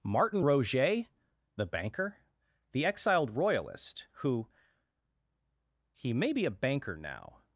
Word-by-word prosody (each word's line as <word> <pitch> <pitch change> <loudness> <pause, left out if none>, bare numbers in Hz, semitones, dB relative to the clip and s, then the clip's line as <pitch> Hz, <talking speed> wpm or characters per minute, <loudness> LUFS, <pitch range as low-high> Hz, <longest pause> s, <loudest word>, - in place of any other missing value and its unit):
"Martin 195 - +2
Roget? 140 - +3 0.5
the 105 - -2
banker 185 - -4 0.5
the 135 +5 0
exiled 190 - +3
royalist - - -1
who...." 120 -5 -2 1.5
"He 125 - -4
may 255 - +2
be 275 -5 +1
a - - +1
banker 130 0 -2
now 75 - -12
140 Hz, 110 wpm, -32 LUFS, -, 1.5 s, Roget